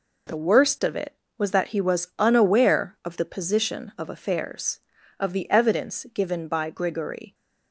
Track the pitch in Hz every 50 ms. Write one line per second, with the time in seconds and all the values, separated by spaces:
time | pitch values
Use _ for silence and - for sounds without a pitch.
0 | _ _ _ _ _ - 160 156 156 170 208 247 285 277 - - - 165 - -
1 | - - _ _ _ _ _ - 208 190 185 196 - - - 202 185 180 180 175
2 | - _ _ - 208 226 240 240 214 180 196 240 262 208 160 - - 180 _ _
3 | _ 175 170 - 170 - - 202 175 175 202 220 - - - - - - - -
4 | 165 - - - - 208 180 165 139 - - - - - - _ _ _ _ _
5 | _ - _ _ 202 185 175 196 - - - 226 240 233 196 160 131 - - -
6 | - 247 _ - 196 170 175 170 165 156 165 160 156 160 156 - 175 175 151 165
7 | 151 - - - - - _ _ _ _ _ _ _ _